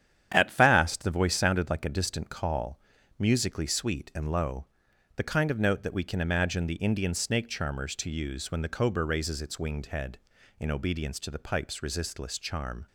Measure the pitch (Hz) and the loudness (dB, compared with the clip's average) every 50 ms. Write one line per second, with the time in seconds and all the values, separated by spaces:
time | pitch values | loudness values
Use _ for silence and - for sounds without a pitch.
0 | _ _ _ _ _ _ - 85 92 - - - 123 139 123 87 82 85 - - | _ _ _ _ _ _ 4 4 4 4 6 6 8 10 10 8 6 4 -2 -2
1 | - 98 80 87 92 87 - - 101 90 92 90 87 - 85 78 - 82 71 92 | -2 0 2 4 2 2 4 4 4 4 4 4 2 0 -2 -2 -2 -2 -2 0
2 | 87 - - 85 78 - - - - 85 78 65 60 62 69 _ _ _ _ _ | -2 -2 -4 -6 -8 -8 -6 -4 -2 -2 0 -2 -2 -4 -8 _ _ _ _ _
3 | _ _ _ - 98 107 123 120 - 92 - - 80 73 - - - 117 90 67 | _ _ _ 0 4 4 4 4 2 -2 -2 -2 -4 -2 -2 -2 -2 -2 -4 -4
4 | - - _ 80 76 76 80 87 82 65 65 67 - _ _ _ _ _ _ _ | -6 -8 _ -4 -2 0 0 0 0 -2 -4 -8 -10 _ _ _ _ _ _ _
5 | _ _ _ - - - - 156 151 151 131 110 107 101 98 - - 95 - 101 | _ _ _ -6 -6 0 0 0 0 0 0 2 2 2 2 2 -2 -4 -4 -4
6 | 85 - - 92 82 82 87 87 90 85 - 90 85 80 82 - 98 104 110 98 | -4 -2 -2 0 2 2 4 2 2 2 0 0 0 -2 -2 0 0 0 2 2
7 | 95 90 85 - - - 113 117 117 - - - 82 71 69 67 67 69 - - | 0 -2 -2 -2 -2 0 0 0 0 -2 -6 -4 -2 -2 -2 -4 -6 -6 -6 -6
8 | - 87 78 82 76 69 65 67 - - - 82 78 82 - - 117 120 92 85 | -6 -4 -4 -4 -4 -4 -6 -6 -6 -4 -4 -2 -2 -4 0 0 0 2 2 0
9 | 82 78 80 80 76 85 78 71 78 76 - - 82 78 76 73 71 - - 73 | 0 2 0 0 0 -2 -4 -6 -6 -8 -6 -6 -4 -4 -4 -4 -6 -6 -6 -6
10 | 67 64 64 - _ _ _ _ - - _ _ - 78 76 69 71 87 87 82 | -6 -6 -10 -14 _ _ _ _ -20 -20 _ _ -2 -2 -2 0 0 0 0 0
11 | 78 69 64 - - - 71 73 _ - - 80 - - - - - 73 - 85 | -2 -4 -6 -6 -8 -8 -8 -8 _ -2 -2 -2 -2 -4 -8 -8 -6 -4 -4 -4
12 | 80 - - - 67 65 - - - - - 80 69 64 60 58 58 _ | -4 -6 -6 -8 -8 -8 -8 -8 -6 -6 -6 -4 -4 -6 -8 -8 -10 _